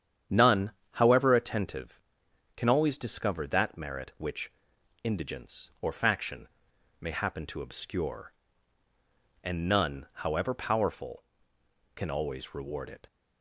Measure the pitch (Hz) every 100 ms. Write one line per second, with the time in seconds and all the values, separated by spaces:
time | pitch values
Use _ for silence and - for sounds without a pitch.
0 | _ _ _ 101 123 101 101 _ _ -
1 | 117 123 135 120 - 110 92 67 60 -
2 | _ _ _ _ _ - 120 139 156 -
3 | 117 - 107 85 71 90 107 - 73 67
4 | 64 _ 78 - - _ _ _ _ _
5 | 120 98 71 67 - - - _ 85 -
6 | 113 98 - - - _ _ _ _ _
7 | 82 78 95 - 90 78 67 - - 92
8 | 76 57 - _ _ _ _ _ _ _
9 | _ _ _ _ 90 85 85 101 78 69
10 | 69 - 78 82 107 127 - 110 98 -
11 | 64 - _ _ _ _ _ _ _ -
12 | 87 71 73 65 - 73 69 73 67 -
13 | - _ _ _